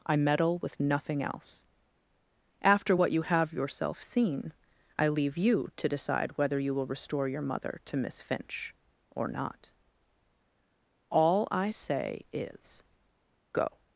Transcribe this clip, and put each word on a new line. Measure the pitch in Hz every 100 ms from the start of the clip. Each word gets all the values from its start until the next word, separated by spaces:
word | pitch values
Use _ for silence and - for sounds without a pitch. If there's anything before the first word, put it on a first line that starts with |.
I | -
meddle | 151 147 147 165 175
with | 156 -
nothing | 143 143 - 147
else. | 131 - - - _ _ _ _ _ _ _ _ _ _
After | 196 202 -
what | 180 180
you | 160
have | 160 170 160
yourself | 160 139 - 147 -
seen, | - 247 226 139 - - _ _ _ -
I | 151
leave | 151 143 143
you | 214 196 - -
to | 147
decide | 143 - 135 - 143
whether | 143 139
you | 139
will | 135
restore | 131 135 - 143 135
your | 139
mother | 139 - - -
to | - 139
Miss | - -
Finch, | - - - - - _ _ _ _
or | - 117
not. | - 135 - - _ _ _ _ _ _ _ _ _ _ _ _ _ _
All | 160 160 190 -
I | 185 202
say | 214 - 139 53 - -
is, | 143 110 - - - _ _ _ _ _ _ _
Go. | - - _ _